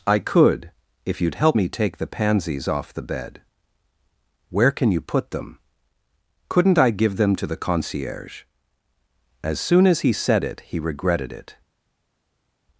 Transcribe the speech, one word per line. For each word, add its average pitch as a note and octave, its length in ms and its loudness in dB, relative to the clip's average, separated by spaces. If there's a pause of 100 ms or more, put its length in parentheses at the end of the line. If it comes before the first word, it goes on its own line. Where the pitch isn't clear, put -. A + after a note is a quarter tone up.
"I G#2 100 2
could, G#2 540 2 (340)
if F#2 160 -4
you'd E2+ 140 0
help C#3+ 240 2
me G2+ 160 2
take G#2 280 -4
the - 100 -6
pansies F#2+ 600 -2
off D2 260 -4
the D#2 80 -8
bed." B1 400 -10 (1080)
"Where A2+ 220 4
can A#2+ 200 2
you E2 100 2
put - 300 -4
them?" A#1 280 -10 (920)
"Couldn't F3+ 280 4
I B2+ 120 6
give G2+ 280 0
them G2+ 200 4
to F#2 100 -6
the D#2 100 -6
concierge?" C2+ 880 -6 (1000)
As D#2 180 -4
soon F#3 280 4
as F3+ 140 2
he B2+ 100 2
said G#2 320 0
it C2 180 -8
he - 180 -6
regretted D2+ 520 -2
it. - 240 -16 (1200)